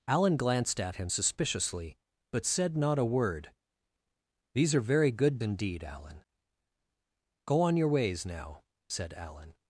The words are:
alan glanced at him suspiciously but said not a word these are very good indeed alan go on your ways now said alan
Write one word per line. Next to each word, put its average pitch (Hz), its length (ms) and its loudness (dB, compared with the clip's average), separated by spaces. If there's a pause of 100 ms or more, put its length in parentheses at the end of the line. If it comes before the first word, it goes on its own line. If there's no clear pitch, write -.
alan 170 300 4
glanced 123 420 0
at 90 160 -4
him 92 140 -4
suspiciously - 880 -4 (340)
but 117 140 -2
said 175 320 0
not 147 220 2
a 123 60 2
word 113 460 0 (1000)
these 147 220 2
are 139 60 4
very 139 300 2
good 135 300 2
indeed 98 420 -2
alan 73 420 -14 (1200)
go 151 160 2
on 170 160 4
your 160 120 4
ways 113 360 2
now 80 380 -10 (260)
said 85 240 -8
alan 80 400 -14 (160)